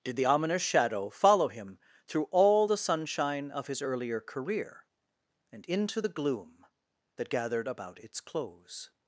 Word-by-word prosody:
Did 125 -2 -6
the 130 - +1
ominous 160 +6 +3
shadow 100 - +2
follow 200 -1 +6
him 100 -5 -14 0.3
through 155 -1 -2
all 205 +3 +6
the 210 0 +1
sunshine 145 -6 -2
of 140 -2 -7
his 135 -3 -5
earlier 125 -4 -3
career, 140 +10 -6 0.7
and - - -18
into 210 +4 -2
the 215 - -1
gloom 145 - -5 0.5
that - - -7
gathered 115 0 -2
about 90 -8 -9
its - - -9
close? 90 +1 -9
140 Hz, 150 wpm, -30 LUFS, 120-185 Hz, 0.7 s, follow